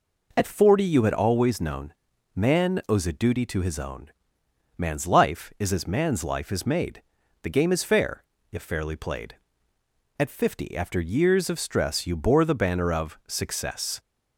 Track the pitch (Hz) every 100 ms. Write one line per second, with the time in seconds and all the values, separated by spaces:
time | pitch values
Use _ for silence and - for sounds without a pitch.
0 | _ _ _ - - - 208 202 196 147
1 | 107 - 107 117 123 - 80 69 71 _
2 | _ _ _ - 110 165 180 185 - 104
3 | 85 76 117 123 120 101 87 76 69 64
4 | - _ _ _ _ _ _ - 85 76
5 | 87 127 92 - - - 98 92 - 104
6 | 165 107 76 69 78 92 - 170 - -
7 | _ _ _ _ 87 131 165 180 - 214
8 | - - _ _ _ 104 - 82 78 78
9 | - 65 57 - _ _ _ _ _ _
10 | _ - 147 - 240 - 69 73 87 92
11 | 82 120 175 190 180 170 - 107 73 -
12 | - 82 107 147 160 139 95 90 87 80
13 | 78 - - - 95 - 65 - - -
14 | _ _ _